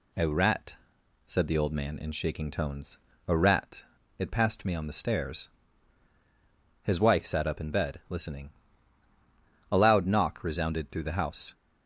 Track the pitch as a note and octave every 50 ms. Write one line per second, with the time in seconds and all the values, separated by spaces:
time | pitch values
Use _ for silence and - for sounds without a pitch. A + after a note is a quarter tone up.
0 | _ _ _ F#2 E2+ D#2 D2+ D#2+ F#2+ G#2+ G#2+ - _ - - - _ _ _ _
1 | _ _ _ _ _ - - F2+ E2+ D2+ D#2+ D2+ D2+ D2 D2+ D2 C#2+ D2 D2+ -
2 | - D#2 D2+ - - D#2+ - - D#2 D2+ - - D#2 C#2+ C#2 C#2+ C#2 - - _
3 | _ _ _ _ _ - F2 D#2+ F2 G2 F#2+ - - _ - - - _ _ _
4 | _ _ _ - F#2+ - - A#2 A2+ A2+ - - - G2+ F2 E2 D#2 D2+ D2 -
5 | - A#2+ A2+ E2+ C#2 C2+ C#2+ - - - _ _ _ _ _ _ _ _ _ _
6 | _ _ _ _ _ _ _ _ _ _ _ _ _ _ _ _ _ - F#2+ E2+
7 | G#2 A2+ G2+ E2 - - - D#2+ D2+ D#2 D2+ - D#2+ D2+ D2 G2 E2+ C#2+ - -
8 | _ _ F2+ F2 - - C#2+ C#2 C#2+ C#2+ - _ _ _ _ _ _ _ _ _
9 | _ _ _ _ _ _ _ _ _ _ _ _ _ _ G2+ F#2+ G#2 A2 A2 G2+
10 | F2 F#2+ G#2 G#2+ F2+ D#2 - - - E2+ D#2 D#2+ D#2+ E2 D#2+ D#2+ D2 - - F2+
11 | D2+ D#2 D2+ F#2+ D#2+ C#2+ - - - - - _ _ _ _ _ _